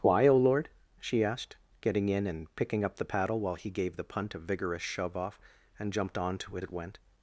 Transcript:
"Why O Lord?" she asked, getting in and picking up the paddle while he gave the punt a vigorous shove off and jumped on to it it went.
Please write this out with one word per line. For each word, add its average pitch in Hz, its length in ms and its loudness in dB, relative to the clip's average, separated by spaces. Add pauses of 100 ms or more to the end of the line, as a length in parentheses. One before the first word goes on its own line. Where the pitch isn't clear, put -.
"Why 104 220 6
O 139 100 8
Lord?" 131 340 4 (300)
she 113 240 0
asked, 110 340 -4 (220)
getting 101 300 2
in 98 160 2
and 80 300 -4
picking 107 280 0
up 98 120 -2
the - 100 -2
paddle 104 340 0
while 98 140 -2
he 87 160 -8
gave 92 280 -2
the 87 60 -8
punt 104 300 -6
a 87 60 -10
vigorous 87 420 -4
shove 90 340 -4
off 92 240 -4 (380)
and 104 160 -4
jumped 98 240 -2
on 92 220 -2
to 95 180 -8
it 90 80 -4
it 92 100 -8
went. 87 280 -8 (220)